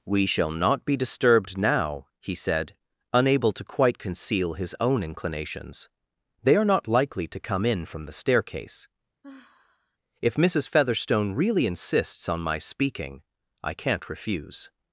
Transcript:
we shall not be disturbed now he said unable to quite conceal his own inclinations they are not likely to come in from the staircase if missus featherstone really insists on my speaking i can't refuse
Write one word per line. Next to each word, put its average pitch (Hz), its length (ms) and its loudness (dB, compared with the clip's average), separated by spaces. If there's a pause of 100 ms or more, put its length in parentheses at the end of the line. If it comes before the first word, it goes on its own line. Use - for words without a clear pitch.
we 101 220 2
shall 82 260 0
not 90 340 0
be 143 120 0
disturbed 117 600 4
now 95 500 0 (120)
he 92 160 -6
said 80 400 -2 (380)
unable 127 380 4
to 101 120 -12
quite 123 340 2
conceal 92 560 -2
his 87 260 -4
own 123 240 2
inclinations 78 840 -6 (540)
they 139 120 6
are 214 100 2
not 196 220 2
likely 113 400 0
to - 120 -10
come 98 280 -2
in 95 180 0
from 78 220 -10
the 76 100 -8
staircase - 680 -2 (1400)
if 117 160 0
missus 165 280 2
featherstone 113 680 2
really 180 320 2
insists - 600 -2
on 85 140 -2
my 80 160 -2
speaking 78 640 -4 (420)
i 80 120 -4
can't - 340 -4
refuse - 640 -6 (220)